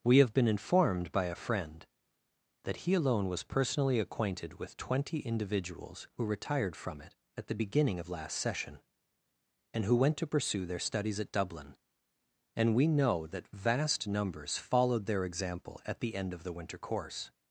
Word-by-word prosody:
We 125 +2 +8
have 135 -6 +8
been 125 -1 +5
informed 105 - +3
by 95 -2 +2
a 85 -1 -3
friend, 85 -9 -3 0.8
that - - -5
he 185 +2 +4
alone 125 - +3
was 90 -2 -3
personally 135 -1 +2
acquainted 100 -1 -3
with - - -9
twenty 140 +5 -1
individuals 105 -8 -4
who 120 - -1
retired 105 - -1
from 75 -6 -8
it 75 - -17 0.2
at - - -8
the 110 - -2
beginning 110 -2 +2
of 85 -1 -7
last 80 -3 -5
session, - - -3 0.9
and 110 -3 -1
who 120 +4 +5
went 140 +5 +4
to 165 - -2
pursue 105 - 0
their 90 0 -4
studies 105 +1 -1
at 105 - -4
Dublin, 85 -8 -3 0.8
and 115 0 +4
we 135 +6 +6
know 135 - +3
that 90 +3 -9
vast 115 +7 +1
numbers 100 -3 -2
followed 125 -4 +2
their 100 -4 +1
example 90 0 -5
at - - -4
the 115 -1 -2
end 95 -2 -3
of 85 -2 -9
the 90 - -5
winter 85 -1 -9
course. - - -5
105 Hz, 175 wpm, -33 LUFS, 90-125 Hz, 0.9 s, We